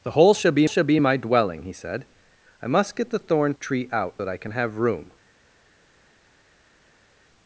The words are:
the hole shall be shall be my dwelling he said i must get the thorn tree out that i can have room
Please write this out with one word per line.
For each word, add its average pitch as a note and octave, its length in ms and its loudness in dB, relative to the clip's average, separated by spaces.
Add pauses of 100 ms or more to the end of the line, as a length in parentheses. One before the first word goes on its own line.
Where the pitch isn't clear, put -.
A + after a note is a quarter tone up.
the A#2+ 80 -8
hole F3 220 6
shall F#3+ 180 2
be D3 160 4
shall D#3+ 180 0
be D3+ 160 2
my C3+ 200 2
dwelling A2 460 0
he F#2 100 -12
said G2 320 -10 (560)
i - 40 -10
must F3 300 -2
get A#3+ 140 -6
the A3 80 -4
thorn D3 380 0
tree B2 360 -6
out G2+ 280 -4
that G2 80 -4
i F#2 100 -8
can G#2+ 140 -12
have A#2 260 -4
room A2 320 -2 (2250)